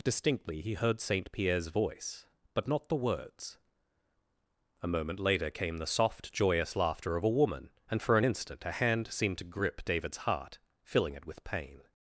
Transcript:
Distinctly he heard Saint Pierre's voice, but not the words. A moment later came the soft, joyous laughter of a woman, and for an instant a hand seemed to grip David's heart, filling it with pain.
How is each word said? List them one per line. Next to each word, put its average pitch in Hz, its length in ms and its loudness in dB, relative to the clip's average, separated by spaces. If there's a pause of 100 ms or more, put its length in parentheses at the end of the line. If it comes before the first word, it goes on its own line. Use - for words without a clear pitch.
Distinctly 110 580 0
he 107 120 -2
heard 113 260 2
Saint 95 320 -2
Pierre's 90 360 2
voice, - 580 -2 (280)
but - 140 2
not 147 220 0
the 165 60 2
words. 117 640 -2 (1200)
A 101 60 -4
moment 85 320 0
later 95 320 2
came 82 260 -4
the 80 100 -4
soft, - 460 0
joyous 87 420 2
laughter 85 400 0
of 85 80 0
a 110 60 4
woman, 113 400 0 (200)
and 110 120 0
for 113 160 4
an 110 80 6
instant - 420 -2
a 87 60 -2
hand 113 400 0
seemed 95 280 0
to 92 60 -10
grip 95 400 -4
David's 82 340 -2
heart, 73 400 -4 (240)
filling 82 320 2
it 71 100 -14
with - 180 -12
pain. 69 380 -8 (240)